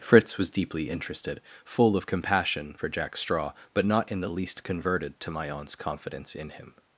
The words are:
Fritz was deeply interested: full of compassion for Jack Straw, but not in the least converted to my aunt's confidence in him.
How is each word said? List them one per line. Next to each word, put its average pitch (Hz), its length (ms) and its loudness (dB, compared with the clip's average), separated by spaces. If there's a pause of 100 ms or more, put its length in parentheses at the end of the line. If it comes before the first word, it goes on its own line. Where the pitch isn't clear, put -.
Fritz - 340 8
was 92 140 0
deeply 80 400 -4
interested: 76 520 -6 (220)
full 113 320 4
of 92 120 -2
compassion 87 680 0
for - 100 -6
Jack 78 300 -4
Straw, 78 340 -2 (220)
but 98 120 2
not 107 240 2
in 98 120 -4
the 90 100 -4
least 92 320 -6
converted 85 560 -2
to - 120 -6
my 80 200 -6
aunt's 73 240 -8
confidence - 600 -8
in 76 140 -10
him. - 240 -18 (220)